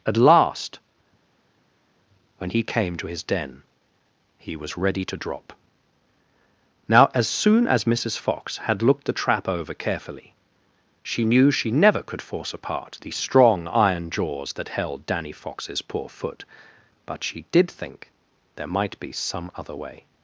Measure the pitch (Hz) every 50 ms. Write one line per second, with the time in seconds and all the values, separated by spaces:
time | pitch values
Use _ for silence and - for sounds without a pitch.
0 | _ - 104 113 123 143 170 165 120 73 - - - - - - _ _ _ _
1 | _ _ _ _ _ _ _ _ _ _ _ _ _ _ _ _ _ _ _ _
2 | _ _ _ _ _ _ _ _ 92 90 95 113 110 - - 120 101 90 87 82
3 | - 82 87 82 - - 104 90 78 67 64 67 _ _ _ _ _ _ _ _
4 | _ _ _ _ _ _ _ _ - - 80 76 76 76 - 85 92 98 92 95
5 | 92 - - 82 - 85 71 64 _ - - _ _ _ _ _ _ _ _ _
6 | _ _ _ _ _ _ _ _ _ _ _ _ _ _ _ _ _ - 110 120
7 | 135 - - 131 113 - - - - 208 214 233 240 - 135 117 - 113 117 117
8 | - 113 - - - - - - - - - - - - 107 98 113 120 139 -
9 | _ - 110 - - - 113 104 - - 92 87 80 80 78 _ - 113 95 78
10 | - - 76 65 - - _ _ _ _ _ _ _ _ _ _ _ _ _ _
11 | _ - - - 113 110 120 127 131 143 139 - - 117 110 143 190 214 156 98
12 | - - - - - - - 82 78 - - - - - 82 69 65 - - -
13 | - 80 - - - - - 135 127 117 104 90 82 85 101 117 107 98 90 85
14 | 85 85 - 104 92 78 71 69 71 - - - 87 - - - 92 80 71 69
15 | 76 - 98 85 78 76 - - - - 67 - - - 73 - - - - 82
16 | 67 - - - - 73 - _ - _ - - - - _ _ _ _ _ _
17 | _ - - - - - - 82 80 _ - 170 180 170 - - - 67 67 -
18 | - _ _ _ _ _ _ _ _ _ _ - 76 80 87 95 104 101 - _
19 | 76 69 - - - - - 90 87 87 - - 82 - 76 71 73 67 69 -
20 | _ _ _ _